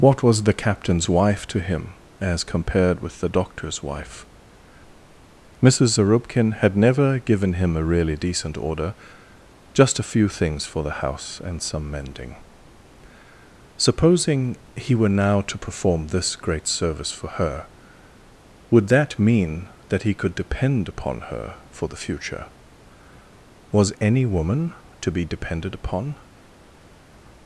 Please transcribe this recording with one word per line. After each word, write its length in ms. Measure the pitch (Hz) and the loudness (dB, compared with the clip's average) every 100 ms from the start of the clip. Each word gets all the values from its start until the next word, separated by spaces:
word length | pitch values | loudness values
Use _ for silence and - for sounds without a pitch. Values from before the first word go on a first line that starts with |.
What 220 | 139 131 | 6 6
was 200 | 120 110 | 4 4
the 100 | 107 | 2
captain's 540 | - - 98 - 87 - | 2 -2 -2 0 0 2
wife 380 | 87 104 98 | 4 4 2
to 140 | - 101 | -4 -4
him 340 | 90 80 - - - - | -2 -4 -6 -16 -20 -6
as 240 | 95 85 | -4 -4
compared 580 | - 87 82 98 90 85 | -2 -4 0 2 2 0
with 200 | 85 - | -6 -6
the 80 | 85 | -2
doctor's 540 | 92 92 - 80 - | -2 -2 -8 -10 -8
wife? 420 | 71 73 71 - - - - - - - - - - - - - - - | -8 -8 -10 -16 -20 -20 -20 -20 -20 -20 -20 -20 -20 -20 -20 -20 -20 4
Missus 360 | 127 - 123 110 | 4 6 2 4
Zarubkin 560 | 98 117 - 127 110 | 4 2 0 0 0
had 220 | 107 104 | 2 2
never 440 | 101 113 131 139 131 | 4 4 4 0 0
given 340 | - 104 95 | 0 0 2
him 240 | 87 90 80 | 0 0 0
a 80 | |
really 300 | 78 85 82 | 0 2 0
decent 420 | 78 90 87 80 76 | -2 -4 -4 -6 -6
order 380 | 73 78 78 - - - - - - - - | -6 -4 -6 -8 -20 -20 -20 -20 -20 -20 -2
just 240 | - 131 - | 4 4 4
a 100 | - | -2
few 180 | 117 101 | 2 2
things 380 | - 85 76 | 2 -2 -2
for 160 | - 80 | -6 -6
the 220 | 73 - | -6 -4
house 360 | 67 69 - - | -6 -6 -12 -12
and 220 | 92 82 | -10 -8
some 300 | - 80 73 | -6 -6 -6
mending. 460 | 71 67 65 62 - - - - - - - - - - - - - - - | -10 -10 -14 -16 -16 -20 -20 -20 -20 -20 -20 -20 -20 -20 -20 -20 -20 -20 0
Supposing 800 | - - 160 175 - 139 127 - - | 0 4 4 4 2 0 -2 -6 -14
he 200 | - - | -14 0
were 220 | 117 107 98 | 2 4 4
now 240 | 101 101 | 4 2
to 180 | 98 - | 0 -8
perform 480 | - - 98 82 78 | -10 -2 0 0 -2
this 280 | 92 - | -4 -4
great 300 | - - 80 | -6 -4 -4
service 460 | - - 85 76 71 | -4 -2 -4 -4 -8
for 160 | - - | -8 -10
her, 400 | - 82 69 - - - - - - - - - - - | -4 -4 -4 -12 -20 -20 -20 -20 -20 -20 -20 -20 -20 4
would 160 | 117 101 | 4 6
that 320 | 127 147 - | 2 2 2
mean 500 | 107 117 85 78 92 - - | 4 4 0 -4 -10 -18 -6
that 120 | 95 | -2
he 140 | 107 | -2
could 180 | 98 95 | -2 -4
depend 560 | - 90 - 135 131 85 | -4 -6 -2 0 0 -4
upon 360 | - - 58 - | -6 -6 -6 -8
her 300 | 58 53 - - | -10 -10 -14 -20
for 180 | - 82 | -8 -8
the 120 | - | -6
future? 440 | - 76 - - - - - - - - - - - - - - - | -8 -8 -8 -12 -14 -20 -20 -20 -20 -20 -20 -20 -20 -20 -20 -20 0
Was 220 | 104 98 - | 2 2 2
any 240 | 104 127 | 2 2
woman 500 | 123 92 80 135 165 - - - | 2 0 0 0 -2 -8 -20 -6
to 100 | - | -4
be 140 | 87 82 | -4 -4
depended 480 | 85 - 82 92 | -6 -6 -6 -6
upon? 420 | - - 92 135 147 - - - - - - - - - - - - | -8 -6 -6 -6 -10 -18 -20 -20 -20 -20 -20 -20 -20 -20 -20 -20 -20